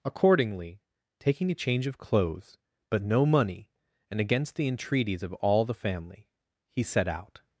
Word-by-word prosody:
'Accordingly, 105 - +2 0.4
taking 145 +7 +1
a - - -2
change 125 -4 -1
of 135 -2 -5
clothes, 90 -8 -1 0.3
but 110 -2 0
no 115 +7 +4
money, 140 -12 +2 0.4
and 105 - -6
against 125 +8 0
the 155 -4 -1
entreaties 125 -6 -1
of 95 -2 -7
all 100 +3 +3
the 120 +2 -4
family, 95 -1 -7 0.4
he - - -2
set - - 0
out. - - -8
110 Hz, 160 wpm, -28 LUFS, 100-135 Hz, 0.4 s, no